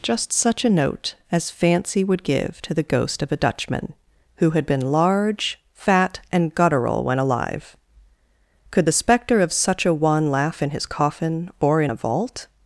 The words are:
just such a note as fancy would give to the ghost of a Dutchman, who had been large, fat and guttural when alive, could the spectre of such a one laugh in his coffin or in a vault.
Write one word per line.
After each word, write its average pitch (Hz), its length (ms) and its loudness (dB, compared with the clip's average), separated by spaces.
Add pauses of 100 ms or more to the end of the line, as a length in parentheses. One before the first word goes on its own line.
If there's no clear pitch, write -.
just - 320 -4
such - 320 0
a 240 40 4
note - 460 0 (160)
as 170 180 0
fancy 175 540 0
would 190 200 0
give - 380 -2
to - 120 -8
the 160 100 0
ghost - 380 -2
of 143 100 -4
a 147 60 -2
Dutchman, - 560 -4 (440)
who 165 140 2
had 156 140 0
been 135 260 0
large, 196 680 0 (160)
fat 185 440 0 (120)
and 170 220 2
guttural 123 500 2
when 131 160 0
alive, 131 560 -4 (960)
could 175 140 2
the 156 80 4
spectre 240 500 2
of 170 100 2
such - 340 -2
a 180 80 2
one 156 340 2
laugh 143 340 -2
in 143 80 -2
his 151 160 -6
coffin 160 640 -4 (100)
or 156 220 2
in 143 100 0
a 113 60 -4
vault. 131 520 -4 (180)